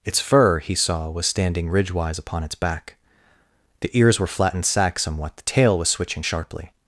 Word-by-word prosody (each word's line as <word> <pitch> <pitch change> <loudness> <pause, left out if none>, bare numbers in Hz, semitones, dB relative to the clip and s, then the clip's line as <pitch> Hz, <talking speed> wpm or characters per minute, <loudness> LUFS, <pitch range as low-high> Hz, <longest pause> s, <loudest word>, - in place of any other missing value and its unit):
Its - - +1
fur, 135 - +5
he 85 +5 -6
saw, 80 -3 0
was 85 +2 -2
standing 85 -4 -1
ridgewise 90 -4 -2
upon 85 -1 -7
its 75 - -8
back; 85 -3 -6 0.9
the - - -4
ears 115 -3 +5
were 95 - -1
flattened 95 -1 -2
sack 95 -2 +2
somewhat; 75 0 -4
the - - -21
tail 120 -8 +3
was 85 - 0
switching - - -2
sharply. - - -6
90 Hz, 185 wpm, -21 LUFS, 80-95 Hz, 0.9 s, fur